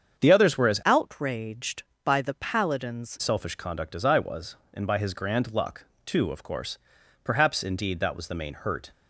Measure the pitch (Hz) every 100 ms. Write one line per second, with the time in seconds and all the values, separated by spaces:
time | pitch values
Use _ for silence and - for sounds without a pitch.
0 | _ _ 135 202 196 135 120 101 - 277
1 | - - 139 117 110 113 - - _ _
2 | - 139 135 139 - 226 190 135 123 120
3 | 117 - - 110 - - 90 82 80 85
4 | 123 151 - 80 82 - _ - 101 104
5 | 104 90 98 117 117 110 - - - _
6 | - 185 92 71 - 71 65 - _ _
7 | _ _ - 120 151 - 98 92 101 87
8 | 90 76 80 87 76 67 107 82 - _